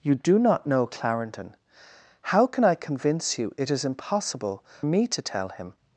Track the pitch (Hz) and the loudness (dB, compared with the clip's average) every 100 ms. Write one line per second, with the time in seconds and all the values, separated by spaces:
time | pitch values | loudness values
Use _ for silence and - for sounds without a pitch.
0 | 147 135 - 202 240 170 147 135 120 - | 2 2 4 4 4 2 2 0 0 -2
1 | 117 113 113 110 98 - _ _ - - | -2 -2 -4 -10 -14 -16 _ _ -20 -20
2 | _ _ - 185 254 262 214 165 - 139 | _ _ 0 4 4 4 2 2 -4 0
3 | 147 160 - - 110 - 135 139 139 131 | 0 0 -4 -4 -6 -4 -2 -2 -2 -6
4 | - 202 - 127 104 98 _ - 147 180 | -4 -4 -4 -6 -6 -6 _ -6 0 2
5 | 240 - - 101 95 - 90 - _ | 0 -4 -6 -6 -6 -10 -14 -16 _